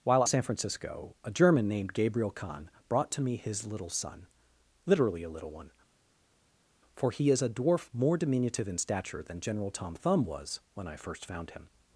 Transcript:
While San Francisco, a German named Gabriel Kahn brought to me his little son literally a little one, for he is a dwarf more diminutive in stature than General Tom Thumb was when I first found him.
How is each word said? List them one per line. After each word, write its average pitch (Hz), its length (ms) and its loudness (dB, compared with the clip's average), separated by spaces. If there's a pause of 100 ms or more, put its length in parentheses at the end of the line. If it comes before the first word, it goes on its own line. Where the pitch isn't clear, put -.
While 127 220 6
San 131 160 4
Francisco, 80 800 -6
a 110 80 -8
German 135 380 6
named 101 240 -2
Gabriel 110 380 2
Kahn 76 380 -10 (200)
brought 135 220 2
to 147 100 -2
me 127 160 0
his 107 280 -6
little 104 240 -8
son - 380 -8 (580)
literally 117 380 4
a 82 60 -8
little 78 220 -8
one, 78 200 -16 (1200)
for 123 160 0
he 143 180 2
is 131 120 4
a 123 80 0
dwarf 135 440 0
more 139 240 2
diminutive 127 500 0
in 90 100 -4
stature 92 460 -4
than 87 160 -10
General 104 320 -4
Tom 85 240 -8
Thumb 165 300 2
was 73 340 -10 (140)
when 95 140 -8
I 76 80 -8
first - 300 -10
found 85 260 -8
him. - 180 -18 (260)